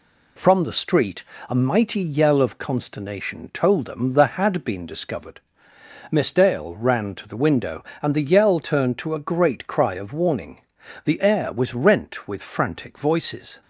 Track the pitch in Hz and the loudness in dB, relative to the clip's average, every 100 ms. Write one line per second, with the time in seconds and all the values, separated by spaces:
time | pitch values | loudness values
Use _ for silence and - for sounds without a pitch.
0 | _ _ _ - 185 190 139 - - 170 | _ _ _ 2 4 4 2 -2 2 2
1 | 101 - - - - 127 131 180 226 208 | 2 -4 -16 -20 -2 0 2 2 2 -2
2 | 170 143 151 143 123 - - 123 - - | -2 2 4 4 2 0 -4 -4 -4 -10
3 | 98 101 - - 131 - 175 196 120 - | -8 -8 -8 -10 -12 0 2 2 -2 -4
4 | 127 131 143 - 202 180 - 92 85 80 | 0 4 2 2 0 0 -4 -6 -8 -12
5 | - 92 76 - _ _ _ _ - - | -8 -10 -10 -20 _ _ _ _ -20 -20
6 | - 156 135 - 190 107 80 90 120 120 | -2 0 2 4 4 2 -8 -2 2 2
7 | 104 92 - 110 151 135 92 80 - - | -2 -8 -12 -2 2 2 0 -8 -14 -6
8 | 151 147 139 185 214 170 - 147 127 120 | -2 -2 2 4 4 2 0 0 0 -2
9 | 160 156 147 170 175 110 - - 123 92 | -4 -6 -4 0 0 0 -4 0 0 0
10 | 101 147 175 123 71 - _ _ - - | -8 -2 0 0 -4 -16 _ _ -20 -6
11 | - - 202 208 117 110 127 120 160 190 | -2 2 2 2 -2 -2 -4 2 4 4
12 | - - - 98 - - 123 85 120 - | 0 -14 -8 -10 -6 -2 -2 -4 -14 -4
13 | 147 165 - 113 - - | -2 0 -2 -10 -14 -18